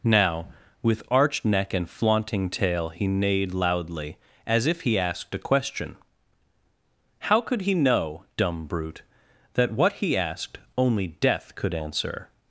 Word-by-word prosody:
Now, 95 -8 +4 0.3
with 115 -2 +1
arched 140 +2 +4
neck 100 -2 +1
and 90 -3 -1
flaunting 110 -3 +1
tail 85 -3 0
he 85 +5 -3
neighed 95 -1 +1
loudly, 85 -4 -2 0.3
as 115 +1 +3
if 165 +2 +1
he 115 -7 +2
asked 90 -2 -2
a - - -3
question. - - -1 1.2
How 215 +2 +4
could 240 -1 -2
he 195 +1 +1
know, 125 - +2
dumb 85 -3 -1
brute, 80 0 -6 0.5
that - - +3
what - - +3
he - - 0
asked - - -3 0.2
only 115 -7 +2
death 80 -2 0
could - - -3
answer? 75 -1 -4
95 Hz, 145 wpm, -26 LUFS, 85-115 Hz, 1.2 s, Now